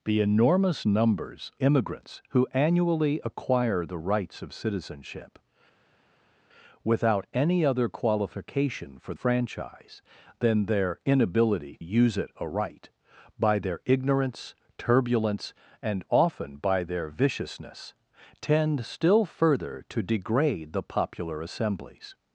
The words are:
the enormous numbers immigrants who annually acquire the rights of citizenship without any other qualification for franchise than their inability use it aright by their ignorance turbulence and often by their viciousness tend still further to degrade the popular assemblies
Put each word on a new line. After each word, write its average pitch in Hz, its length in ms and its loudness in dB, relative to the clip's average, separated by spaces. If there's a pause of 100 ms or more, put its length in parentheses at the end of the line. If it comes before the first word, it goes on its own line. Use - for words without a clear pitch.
the 107 180 2
enormous 131 600 4
numbers 104 760 0
immigrants 131 600 0 (100)
who 127 220 2
annually 160 720 0
acquire 120 640 -2
the 87 120 -8
rights 92 440 -4
of 80 100 -12
citizenship - 880 -8 (1500)
without 110 480 0
any 165 320 2
other 123 240 2
qualification 104 1080 -4
for - 160 -10
franchise 123 920 -4 (380)
than 110 260 2
their 95 400 0
inability 107 760 2
use 101 400 2
it 85 120 -4 (100)
aright 87 500 -6 (480)
by 107 220 2
their 92 240 -2
ignorance 135 720 0 (220)
turbulence 120 760 2 (260)
and 104 300 -4
often 127 460 2
by 95 260 0
their 85 260 -4
viciousness - 880 -4 (460)
tend 151 440 0
still 196 400 2
further 92 640 -2
to 113 140 -2
degrade 104 680 0
the 95 100 -2
popular 82 580 -4
assemblies 82 760 -6 (180)